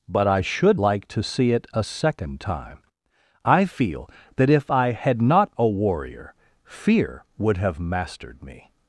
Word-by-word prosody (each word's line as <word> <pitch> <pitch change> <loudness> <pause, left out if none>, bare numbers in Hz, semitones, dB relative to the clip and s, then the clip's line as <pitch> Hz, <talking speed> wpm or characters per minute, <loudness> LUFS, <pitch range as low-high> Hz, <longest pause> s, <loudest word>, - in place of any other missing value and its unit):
But 100 0 +1
I 95 -1 +3
should 185 - +2
like 100 -1 0
to 110 - -4
see 120 +3 0
it 120 - -1
a 110 - -1
second 95 - -4
time. - - -8 0.7
I 195 - +6
feel 130 - -4 0.3
that 130 +1 +4
if 150 -1 +3
I 125 -2 +2
had 120 +1 -1
not 185 - +3
a 115 - +3
warrior 105 -1 -3 0.3
fear 210 -1 -1
would 105 -1 0
have 95 -3 -3
mastered 90 -2 -7
me." - - -20
115 Hz, 160 wpm, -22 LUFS, 100-140 Hz, 0.7 s, I